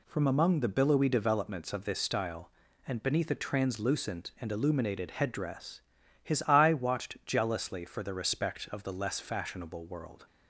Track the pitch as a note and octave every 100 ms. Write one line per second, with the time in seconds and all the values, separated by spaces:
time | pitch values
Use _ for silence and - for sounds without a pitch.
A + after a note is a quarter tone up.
0 | _ D3+ C#3+ C3+ F3 E3 A#2+ G2+ C#3 C#3+
1 | C#3 B2 G#2+ A2 F#2 F#2 - G2+ G2 F#2+
2 | - G#2+ F2+ E2 E2+ _ _ _ - A#2+
3 | C3+ D#3 D#3+ - - C3+ C3 G#2+ A2 D3
4 | - F2 - - A2+ G#2 C#3+ D3 A2 F#2+
5 | F2 - C#3 G#2 F2 - - - _ _
6 | _ _ - D3+ - C#3+ D#3 D3+ B2 B2
7 | - - - B2+ A2+ A2 - F#2 F2 -
8 | G2 F#2 F2 - G2 - - G#2 G2 F#2
9 | G2 - - G#2+ E2+ F#2 E2 E2+ E2+ F2
10 | D#2+ - - _